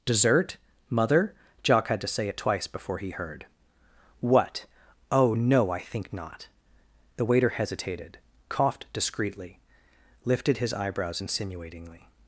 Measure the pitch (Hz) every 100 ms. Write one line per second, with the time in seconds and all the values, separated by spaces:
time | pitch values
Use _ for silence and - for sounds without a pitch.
0 | - 110 113 139 190 - _ _ _ 113
1 | 113 151 214 - _ _ - 117 - 107
2 | 101 - 104 - - 98 - - - 92
3 | 98 - 82 73 - _ _ _ _ _
4 | _ _ 120 127 92 - - _ _ _
5 | _ 135 127 113 120 135 95 90 - 113
6 | 95 95 82 - - _ _ _ _ _
7 | _ - 113 123 120 - 107 92 - 87
8 | 80 - _ _ _ - 135 - - 110
9 | - - 104 98 90 - _ _ _ _
10 | _ _ 123 123 - 127 120 110 101 95
11 | 87 85 98 - 101 90 82 82 85 82
12 | - _